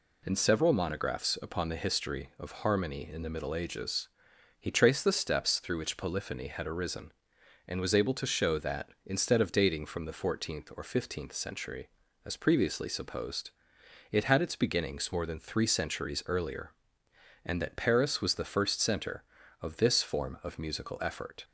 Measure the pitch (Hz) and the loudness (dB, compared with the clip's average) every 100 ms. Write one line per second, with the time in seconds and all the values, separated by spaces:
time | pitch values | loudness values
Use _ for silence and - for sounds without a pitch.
0 | _ _ - 95 - 110 170 113 85 76 | _ _ -4 0 4 6 6 4 2 0
1 | 67 64 - - - - 82 80 95 - | -2 -2 -4 -4 -4 -2 -2 -2 -2 -2
2 | - 69 67 - - - 107 98 85 69 | -2 -6 -6 -12 -12 -2 2 2 0 -6
3 | 82 82 80 80 67 82 87 57 - - | -8 -6 -4 -4 -2 -2 -4 -6 -4 -6
4 | - _ _ _ _ _ - - 123 143 | -6 _ _ _ _ _ -2 6 6 8
5 | 202 - - 71 - - - 85 78 - | 2 2 2 2 2 -2 -2 -2 -2 -4
6 | 92 92 - 64 78 - 78 85 87 - | -2 -2 -4 -6 -6 -6 -4 -2 -4 -6
7 | - _ _ _ - - - 92 92 104 | -12 _ _ _ -20 -20 -6 -2 4 6
8 | 107 131 127 - 90 78 76 71 - _ | 6 0 -2 2 2 2 0 -4 -6 _
9 | - 95 - 120 98 104 98 80 76 - | -6 -2 4 4 4 6 4 2 -4 -6
10 | 78 - 95 - - 76 - - - - | -6 -2 -2 -2 -4 -6 -8 -12 -4 -4
11 | - - 71 - - - - 64 - _ | -2 -8 -8 -8 -8 -8 -8 -8 -10 _
12 | _ _ - - - 156 80 - - - | _ _ -12 0 4 4 2 0 -6 -6
13 | 73 64 60 - - _ _ _ - - | -6 -6 -4 -6 -10 _ _ _ -20 -20
14 | - 107 - 135 - - 101 87 73 71 | 0 0 4 4 2 0 0 2 -2 -4
15 | - 87 82 80 - 110 110 - 82 - | -4 -2 -2 -4 -2 2 4 2 0 -4
16 | 71 73 - 90 80 64 - _ _ _ | -4 -4 -2 -2 0 -6 -10 _ _ _
17 | _ _ - - - 87 73 - - 117 | _ _ -20 -14 -4 -2 -2 0 2 4
18 | 143 - 95 - - 101 101 - - 98 | 2 0 -2 -2 -2 0 0 0 0 0
19 | - - _ - - _ 80 80 120 - | -4 -8 _ -20 -20 _ -10 2 4 4
20 | - 73 67 69 85 - 78 78 - - | 0 -2 -2 -6 -8 -6 -6 -6 -8 -4
21 | 85 - - - - | -4 -4 -12 -12 -18